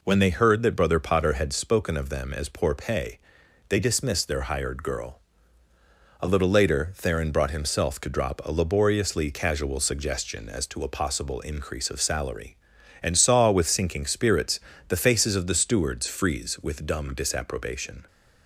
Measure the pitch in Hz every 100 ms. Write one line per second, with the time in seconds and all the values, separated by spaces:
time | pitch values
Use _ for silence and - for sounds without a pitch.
0 | - 98 95 82 117 107 117 92 82 82
1 | - 80 78 - 73 - - 110 - 76
2 | 69 71 65 67 - - 78 71 - 104
3 | 58 - _ _ _ _ _ - 117 -
4 | 135 95 - 67 67 71 65 65 69 60
5 | 60 - _ _ _ _ _ _ _ _
6 | _ _ 87 95 92 104 98 71 82 -
7 | 90 82 80 76 73 78 76 - 73 -
8 | 67 69 65 65 - 78 82 101 104 104
9 | 95 - 78 - 87 73 69 67 - 65
10 | 69 65 - 50 53 62 - - 65 -
11 | 71 - 69 64 76 76 - - - -
12 | - 78 67 53 52 _ _ _ - -
13 | 82 87 - 123 113 95 82 - 90 71
14 | 71 - 120 85 - - - - - 90
15 | 127 110 113 98 90 95 - 117 73 60
16 | - - 95 67 - - - - 76 78
17 | 71 65 67 65 - 64 60 62 - 65
18 | - _ _ _